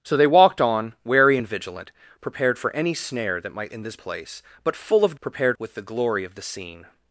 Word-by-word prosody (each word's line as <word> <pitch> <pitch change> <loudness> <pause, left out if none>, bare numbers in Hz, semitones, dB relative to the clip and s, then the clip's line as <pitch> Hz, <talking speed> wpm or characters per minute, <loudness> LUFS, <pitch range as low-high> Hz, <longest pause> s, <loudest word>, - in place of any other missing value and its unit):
So 150 - -1
they 145 0 +6
walked 185 +5 +7
on, 115 -1 0
wary 135 +2 +6
and 125 -3 -4
vigilant, - - -10 0.3
prepared 125 -2 -2
for - - -4
any 165 +3 -2
snare 115 - -5
that - - -11
might 105 +1 -10
in 115 - -14
this 110 0 -11
place - - -12 0.2
but - - -2
full 215 -1 +2
of 180 -7 -2
prepared 125 -3 -2
with 110 - -12
the - - -9
glory 110 -2 -3
of 95 0 -13
the 100 - -17
scene. 85 -4 -12
120 Hz, 220 wpm, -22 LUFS, 105-140 Hz, 0.3 s, walked